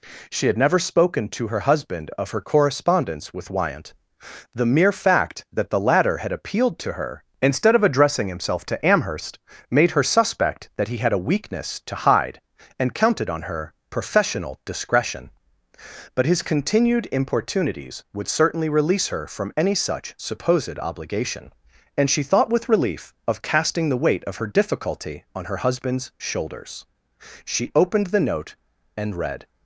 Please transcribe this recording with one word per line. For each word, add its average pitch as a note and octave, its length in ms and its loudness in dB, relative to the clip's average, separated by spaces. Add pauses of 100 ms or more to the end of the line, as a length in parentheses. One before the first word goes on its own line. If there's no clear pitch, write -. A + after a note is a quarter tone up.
(300)
She - 160 0
had G#2 100 2
never D3+ 220 4
spoken E3+ 500 2
to A2+ 200 -6
her G#2+ 100 -2
husband F#2+ 580 0
of G2 140 -4
her G#2+ 100 -4
correspondence C#3+ 920 0
with F#2 160 -10
Wyant. D#2 420 -4 (580)
The A#2 140 0
mere D#3 260 4
fact F3 640 2
that G#2 160 -2
the G2+ 100 2
latter A2+ 380 4
had G2 140 -6
appealed G3+ 480 -2
to F#2 140 -6
her, C2+ 300 -8 (160)
instead F3 360 4
of G#3 80 4
addressing C#3 440 2
himself F2+ 380 -4
to - 180 -4
Amherst, B2 540 0 (320)
made D#3+ 220 4
her D3 100 2
suspect - 760 0
that G#2 120 0
he A#2 100 -6
had A2 160 2
a F#2+ 80 0
weakness G2 640 -4
to - 80 -8
hide, F#2 480 2 (380)
and B2+ 160 0
counted A3 340 2
on E2 140 -4
her D#2+ 320 -8 (160)
professional F#2 760 -2
discretion. - 640 -2 (840)
But B2+ 100 2
his E3+ 160 2
continued A3+ 680 2
importunities A#2+ 1000 -2
would G2+ 160 -6
certainly D#3+ 420 0
release D3+ 400 0
her D#2 180 -6
from - 280 -6
any F#3+ 200 2
such - 420 -6
supposed A2 600 -2
obligation; D#2+ 760 -6 (420)
and C#3+ 140 2
she D3 140 0
thought G#3+ 260 2
with A#3 200 0
relief B2+ 440 0 (140)
of A2+ 160 -2
casting D#3+ 460 0
the B2+ 120 0
weight C3 220 2
of - 140 -6
her A2+ 100 -4
difficulty - 800 -2 (100)
on F#2 100 -6
her G2 120 -4
husband's B2+ 600 -2
shoulders. - 680 -8 (580)
She - 300 -4
opened F#3+ 320 4
the G3+ 120 2
note F#2 360 0 (420)
and G#2 180 -4
read. C#2+ 300 -6 (200)